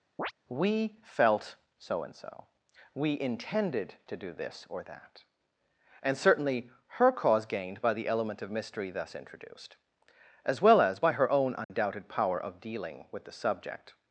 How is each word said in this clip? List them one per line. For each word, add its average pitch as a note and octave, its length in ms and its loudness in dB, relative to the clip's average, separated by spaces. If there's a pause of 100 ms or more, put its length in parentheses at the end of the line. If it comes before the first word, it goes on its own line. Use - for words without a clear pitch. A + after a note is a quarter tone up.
(480)
"We" G#3+ 520 -2
felt - 560 2 (200)
so E2+ 280 -4
and C2 120 -12
so; - 340 -18 (440)
"we" D3 260 -2
intended C3 760 -4 (120)
to G#2 100 -10
do F2+ 140 -10
this D2+ 380 -10
or F2 140 -10
that; - 420 -20 (800)
and C3+ 160 0
certainly C#3+ 500 4 (300)
her B3+ 120 8
cause A2 360 2
gained F#2+ 340 -6
by A2+ 140 2
the A2 120 -4
element A2 360 -2
of G2+ 80 -10
mystery G#2 400 -6
thus F2 240 -8
introduced, - 640 -16 (680)
as C3 160 -2
well G3+ 220 8
as F#2+ 160 2
by E3 160 2
her B2 180 2
own C3+ 260 2
undoubted G2+ 520 -4
power F#2+ 340 0
of F#2 180 -10
dealing F#2 520 -10
with G2+ 120 -10
the - 80 -16
subject. - 640 -6 (160)